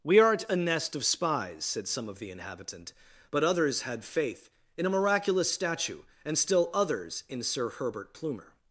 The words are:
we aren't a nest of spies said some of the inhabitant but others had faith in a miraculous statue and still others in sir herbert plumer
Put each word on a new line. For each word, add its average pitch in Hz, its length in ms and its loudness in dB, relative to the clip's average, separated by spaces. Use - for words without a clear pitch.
we 185 160 8
aren't 220 300 4
a 196 60 2
nest 170 400 0
of 135 100 -4
spies 107 600 0
said - 220 -4
some 117 220 -4
of 95 100 -12
the 101 120 -10
inhabitant 90 640 -12
but 147 120 2
others 160 380 2
had 117 240 -8
faith 135 440 -4
in 170 80 -2
a 190 60 2
miraculous 196 600 2
statue 160 520 -4
and 156 140 -2
still 175 360 2
others 123 560 0
in 127 140 -8
sir 120 260 -2
herbert 107 440 -6
plumer 135 400 -8